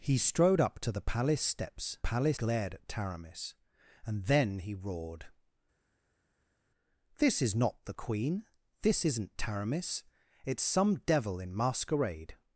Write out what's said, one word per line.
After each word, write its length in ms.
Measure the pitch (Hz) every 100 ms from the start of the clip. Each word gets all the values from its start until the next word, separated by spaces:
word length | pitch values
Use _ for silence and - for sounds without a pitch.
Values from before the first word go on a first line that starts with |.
He 140 | - 131
strode 420 | - - 175 185
up 200 | 127 -
to 120 | -
the 160 | 101 -
palace 360 | 117 131 151
steps 560 | - - 98 - - -
palace 360 | - 120 147 113
glared 380 | 113 117 98
at 140 | - -
Taramis 640 | - 98 85 82 - - - _ _ _ -
and 200 | - 107
then 340 | 92 143 113 98
he 160 | 92
roared: 520 | 98 98 87 82 80 - _ _ _ _ _ _ _ _ _ _ _ _ _ _ _ _ _ _ -
'"This 260 | 285 -
is 120 | 120
not 300 | 107 123 -
the 80 | -
queen! 560 | - - 107 127 190 - _ _ _
This 220 | - -
isn't 320 | 160 117 95 -
Taramis! 680 | - 101 104 156 - - - _ _ _ 135
It's 160 | 131
some 380 | - 185 202 180
devil 400 | - 156 107 90
in 120 | 92
masquerade!" 840 | 95 127 123 - 147 113 80 80 - _